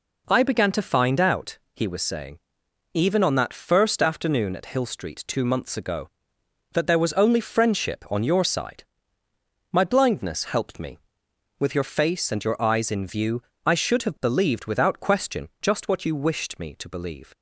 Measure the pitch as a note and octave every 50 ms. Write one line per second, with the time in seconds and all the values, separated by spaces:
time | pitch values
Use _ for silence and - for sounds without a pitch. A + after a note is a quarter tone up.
0 | _ _ _ _ _ - F#3 A3+ C4 - A#3+ - G#3 G3 G3 G#3+ F#3+ - - B2+
1 | B2 B2+ C3+ D3+ F3+ F#3 B2+ E2+ - - - _ _ _ _ - A2+ F#2+ F2 E2+
2 | - - F#2 D#2 C#2 C#2 D2 - _ _ _ _ _ _ _ _ _ _ _ E3
3 | E3+ F#3+ F#3 G#3+ G3 D#3 C3+ C3+ B2 - - - - - E3+ F#3+ G#3+ G#3+ - -
4 | D3 D#3+ D#3+ - - D#3 D3+ B2 G#2 F#2+ F#2 - - - - C3 B2+ - - -
5 | - E2 - - - - - C3+ B2+ A#2+ B2+ B2+ B2 - - A2 - - F2 D#2
6 | C2+ - _ _ _ _ _ _ _ _ _ _ _ _ - E3 D#3 C3+ E3+ E3
7 | E3 E3 - - G#3 A3+ A#3+ A#3 - - - - A3+ A#3 G#3 - - - - _
8 | - - G2+ G#2 A2 C3 E3+ F#3+ F3 - - - B1 G#1 - - _ _ _ _
9 | _ _ _ _ _ _ _ _ _ _ _ _ _ _ - F3 F#3+ F3+ B3 C4
10 | C4+ B3+ G#3 B2+ G2 F2+ D#2+ - - - - A#2+ - - - - E2 C#2+ - -
11 | _ _ _ _ _ _ _ _ _ _ _ _ C#3+ C3+ - C#3+ C3 - - -
12 | D3+ D#3+ F3+ - - - A#2 G#2 - A2 A2+ - A#2 A2 A2 A2+ A2+ - G#2+ G2
13 | F#2+ F2+ - G#2 G#2+ A2 A#2 A#2+ _ _ _ _ _ D#3 E3+ E3 - - A#3 A#3+
14 | - A3 D#3 _ - A#2 B2 D#3+ G3+ D#3+ A#2 - - - G#2+ A#2+ C#3 F#3+ - _
15 | - - G3 F#3 - - - E2 C#2+ - _ _ - G3 G#3+ - - - A#3+ -
16 | - D#3+ D#3 C#3+ C#3 D#3+ D#3 - - - - - F2 D#2 C#2 _ - F2+ - F2+
17 | F2 F2 D#2 C2 C#2 - - _